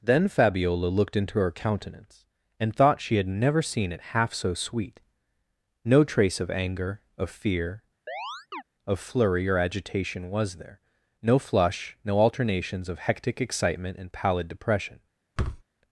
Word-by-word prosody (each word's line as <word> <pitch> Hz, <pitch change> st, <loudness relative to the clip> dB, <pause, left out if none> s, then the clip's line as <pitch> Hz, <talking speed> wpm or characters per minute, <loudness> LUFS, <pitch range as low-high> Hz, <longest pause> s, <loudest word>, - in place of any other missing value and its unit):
Then 125 Hz, -, +5 dB
Fabiola 90 Hz, -, +3 dB
looked 100 Hz, +5 st, +1 dB
into 100 Hz, -1 st, -1 dB
her 95 Hz, -4 st, +3 dB
countenance, 105 Hz, +3 st, -6 dB, 0.3 s
and 110 Hz, -1 st, -1 dB
thought 140 Hz, +4 st, +7 dB
she 115 Hz, -, +1 dB
had 100 Hz, -2 st, +1 dB
never 130 Hz, +12 st, +2 dB
seen 110 Hz, -, -2 dB
it 85 Hz, -, -9 dB
half 115 Hz, 0 st, 0 dB
so 90 Hz, -, -2 dB
sweet. 105 Hz, +3 st, -5 dB, 0.8 s
No 130 Hz, +6 st, +8 dB
trace 95 Hz, -, +2 dB
of 90 Hz, -, -4 dB
anger, 95 Hz, +2 st, -3 dB, 0.2 s
of 95 Hz, -3 st, -4 dB
fear, 95 Hz, 0 st, -3 dB, 1.0 s
of 100 Hz, -2 st, -1 dB
flurry, 95 Hz, -5 st, +1 dB
or 95 Hz, -1 st, +3 dB
agitation 90 Hz, 0 st, -3 dB
was 100 Hz, -4 st, -2 dB
there; 80 Hz, -, -18 dB, 0.4 s
no 120 Hz, +4 st, +5 dB
flush, 90 Hz, -10 st, 0 dB
no 100 Hz, 0 st, 0 dB
alternations 100 Hz, -5 st, +1 dB
of 85 Hz, -, -6 dB
hectic -, -, -2 dB
excitement 90 Hz, 0 st, -2 dB
and 90 Hz, -1 st, -13 dB
pallid 90 Hz, -4 st, -1 dB
depression. 80 Hz, -, -3 dB
95 Hz, 145 wpm, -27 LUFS, 90-110 Hz, 1.0 s, No